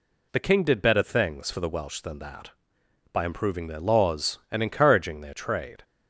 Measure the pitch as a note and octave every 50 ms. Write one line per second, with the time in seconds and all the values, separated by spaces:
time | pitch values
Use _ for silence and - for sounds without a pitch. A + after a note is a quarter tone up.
0 | _ _ _ _ _ _ - B2+ - - F#3+ G3+ F3+ D3+ B2+ G2+ - A#2 A2 G#2
1 | F#2+ - - B2 G#2 E2+ D2 C#2 - - - F#2+ F2 E2 E2 E2 D2+ C#2 - -
2 | - E2 D#2 C#2+ D2 C#2+ C2 - - - _ _ _ _ _ _ _ _ _ _
3 | _ _ - F#2 E2+ E2+ E2 - A2 G2+ F2 F2 E2 D#2+ D#2+ D#2 D#2+ G2+ A2+ A2
4 | G2 F2 D#2+ D2+ - - - - _ _ - A2 A2+ G#2+ - - D3 D3+ B2 F#2+
5 | D#2+ F2 D#2 D2+ D2 D2 C#2+ - - - A2 F2 D2 B1 - - - _ _ _
6 | _